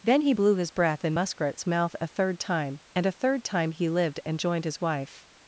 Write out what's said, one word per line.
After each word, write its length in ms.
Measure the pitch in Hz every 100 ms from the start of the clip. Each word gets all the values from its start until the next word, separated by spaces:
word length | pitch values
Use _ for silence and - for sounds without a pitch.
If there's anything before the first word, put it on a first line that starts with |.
Then 180 | 214 285
he 120 | 285
blew 260 | 214 202 190
his 140 | 170
breath 340 | - 170 151
in 140 | 160
Muskrat's 520 | 160 185 - 147 - -
mouth 280 | 170 175 -
a 80 | 165
third 320 | - 190 175
time, 400 | - 165 143 139 - 180
and 100 | 185
a 60 |
third 320 | - 254 269
time 280 | - 185 160
he 160 | 160 170
lived 320 | 170 170 - -
and 140 | 156
joined 240 | 175 170
his 160 | 160 -
wife. 480 | 170 147 135 - - -